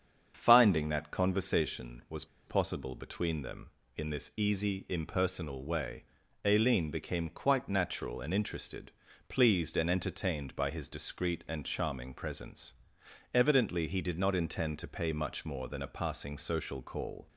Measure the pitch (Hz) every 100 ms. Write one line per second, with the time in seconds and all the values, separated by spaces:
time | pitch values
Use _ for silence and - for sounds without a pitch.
0 | _ _ _ - - 120 113 80 76 76
1 | - - 95 92 - 90 73 - 60 60
2 | - 78 - _ - 101 90 82 67 62
3 | 65 - 85 80 64 50 - _ _ -
4 | 78 73 - - 104 98 104 95 - 87
5 | 78 95 92 - 76 67 71 82 62 58
6 | - _ _ _ 101 107 117 110 78 76
7 | - 87 82 - 135 135 - 98 90 -
8 | 64 62 69 98 104 - - 53 - _
9 | - - _ - 123 92 78 85 80 92
10 | 95 - 95 76 69 - 71 78 76 78
11 | - - 90 85 - 80 71 - 82 67
12 | 64 - 78 71 57 - - - - _
13 | - - _ 123 123 135 101 87 80 92
14 | 85 82 98 92 82 - 80 76 - -
15 | 82 76 76 - 78 69 64 69 69 -
16 | 82 76 71 71 - 82 - 67 - 76
17 | 58 50 -